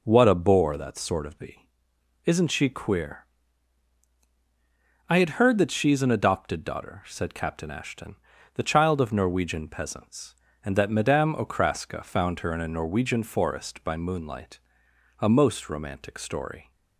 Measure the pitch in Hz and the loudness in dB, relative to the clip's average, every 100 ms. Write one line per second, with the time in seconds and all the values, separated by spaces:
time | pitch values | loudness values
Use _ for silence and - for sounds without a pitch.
0 | - 113 117 87 90 95 78 73 71 - | 6 8 8 6 6 4 4 -2 -8 -12
1 | - 85 73 - - - _ _ _ _ | -6 -6 -6 -14 -18 -18 _ _ _ _
2 | _ _ - 170 165 - 135 - - 92 | _ _ -2 0 0 0 0 0 -2 -2
3 | 76 71 _ _ _ _ _ _ _ _ | -2 -12 _ _ _ _ _ _ _ _
4 | _ _ _ _ _ _ _ _ _ _ | _ _ _ _ _ _ _ _ _ _
5 | _ 170 175 - 247 220 160 - 147 139 | _ 2 2 4 4 4 0 2 2 2
6 | 131 113 98 95 - 82 - 69 - 101 | 2 4 4 2 -2 -8 -6 -8 -10 -18
7 | - - 90 - 78 - 76 73 - - | -16 -8 -8 -4 -6 -6 -12 -12 -14 -16
8 | - - _ _ _ - - 151 160 147 | -16 -18 _ _ _ -6 2 4 4 2
9 | 120 104 92 90 87 80 78 - 76 - | 0 2 0 0 -4 -6 -8 -10 -10 -10
10 | _ - - _ _ _ 104 98 147 107 | _ -18 -18 _ _ _ -2 0 2 2
11 | 107 147 156 151 113 - 85 - - 80 | 2 2 2 -2 -6 0 0 0 -10 -12
12 | - 101 90 85 85 82 82 82 80 104 | -6 -2 -2 -2 -4 -4 -4 -4 -2 -2
13 | 127 120 107 113 82 71 - - - 80 | -2 -4 -4 -2 -2 -4 -12 -10 -8 -6
14 | 87 92 76 64 - - _ _ _ _ | -6 -8 -8 -14 -16 -20 _ _ _ _
15 | _ _ 107 120 139 - - 76 76 69 | _ _ 2 4 4 0 -8 -8 -8 -12
16 | - - - 73 67 - - _ _ | -16 -14 -8 -8 -8 -12 -20 _ _